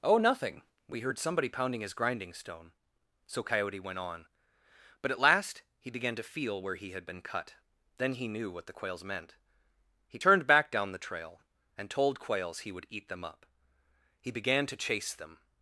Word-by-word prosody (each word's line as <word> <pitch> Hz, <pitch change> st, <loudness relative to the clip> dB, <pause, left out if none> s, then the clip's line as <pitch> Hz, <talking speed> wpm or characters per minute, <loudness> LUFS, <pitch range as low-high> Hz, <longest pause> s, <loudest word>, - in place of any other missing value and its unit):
"Oh, 215 Hz, -, +8 dB
nothing. 235 Hz, +3 st, +3 dB, 0.3 s
We 115 Hz, -, -6 dB
heard 130 Hz, +3 st, -2 dB
somebody 160 Hz, -4 st, +1 dB
pounding 125 Hz, -2 st, -2 dB
his 100 Hz, -3 st, -6 dB
grinding 115 Hz, -6 st, -1 dB
stone." 85 Hz, 0 st, -13 dB, 0.5 s
So -, -, -4 dB
Coyote 100 Hz, -1 st, 0 dB
went 95 Hz, -1 st, -7 dB
on. 85 Hz, -2 st, -8 dB, 0.7 s
But -, -, 0 dB
at -, -, -2 dB
last -, -, +6 dB
he 125 Hz, -, -12 dB
began 120 Hz, -1 st, -2 dB
to 115 Hz, -, -6 dB
feel 100 Hz, -11 st, -4 dB
where 95 Hz, -1 st, -4 dB
he 100 Hz, -2 st, -11 dB
had 95 Hz, -1 st, -9 dB
been 90 Hz, -1 st, -11 dB
cut. -, -, -7 dB, 0.4 s
Then 130 Hz, +1 st, +1 dB
he 125 Hz, -2 st, -5 dB
knew 110 Hz, -2 st, -5 dB
what 90 Hz, -, -11 dB
the -, -, -14 dB
quails 90 Hz, -1 st, -7 dB
meant. 95 Hz, -4 st, -7 dB, 0.7 s
He -, -, -14 dB
turned 190 Hz, -4 st, +8 dB
back 150 Hz, 0 st, +9 dB
down 100 Hz, -1 st, 0 dB
the 95 Hz, -, -8 dB
trail -, -, -9 dB, 0.3 s
and 100 Hz, +1 st, -9 dB
told 140 Hz, -1 st, +2 dB
Quails 90 Hz, -3 st, -3 dB
he 105 Hz, -, -9 dB
would 90 Hz, 0 st, -12 dB
eat 105 Hz, -2 st, -9 dB
them 90 Hz, -, -9 dB
up. 85 Hz, -, -12 dB, 0.7 s
He 125 Hz, -, -7 dB
began 130 Hz, +4 st, +3 dB
to 135 Hz, -, -5 dB
chase -, -, -1 dB
them. -, -, -16 dB
110 Hz, 195 wpm, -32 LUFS, 95-130 Hz, 0.7 s, back